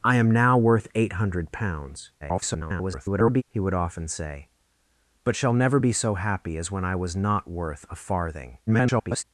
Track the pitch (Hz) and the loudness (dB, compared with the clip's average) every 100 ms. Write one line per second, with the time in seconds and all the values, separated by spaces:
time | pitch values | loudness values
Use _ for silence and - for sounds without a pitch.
0 | 120 123 113 113 123 123 113 113 - 113 | 4 4 6 6 6 6 6 4 2 0
1 | 110 90 104 90 80 - 104 78 69 71 | 0 0 0 0 -6 -4 -4 -4 -10 -14
2 | - _ 73 90 - 82 78 87 95 90 | -18 _ -6 -4 -2 -6 -4 -4 -4 -6
3 | 98 98 113 127 - 110 95 92 85 85 | -4 2 2 2 -2 -2 0 0 -2 -4
4 | 80 - 76 71 - _ _ _ _ _ | -10 -8 -8 -10 -16 _ _ _ _ _
5 | _ _ - 113 135 120 127 139 127 110 | _ _ -4 0 2 4 4 4 2 0
6 | 113 92 107 95 87 80 85 98 92 92 | -2 -2 -2 -4 -6 -8 -6 -4 -2 -2
7 | 90 90 104 104 - 85 82 73 - - | -4 -2 0 0 -2 -6 -6 -8 -14 -18
8 | - 92 85 76 62 64 - 110 123 123 | -4 -4 -4 -8 -14 -10 0 2 2 0
9 | - - - | -2 -8 -6